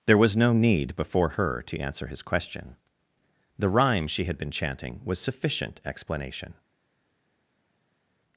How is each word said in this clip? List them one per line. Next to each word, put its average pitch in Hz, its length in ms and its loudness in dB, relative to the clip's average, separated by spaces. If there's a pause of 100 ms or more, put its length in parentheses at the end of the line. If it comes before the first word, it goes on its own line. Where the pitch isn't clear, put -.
There 107 100 8
was 107 180 6
no 117 160 4
need 110 440 4
before 82 340 0
her 71 380 -2
to - 120 -6
answer 69 280 -6
his - 160 -10
question. - 520 -6 (840)
The 101 100 2
rhyme 107 380 2
she 92 160 -4
had 85 140 -2
been 76 120 -6
chanting 67 540 -6
was 90 160 -2
sufficient - 640 -4
explanation. - 720 -8 (1800)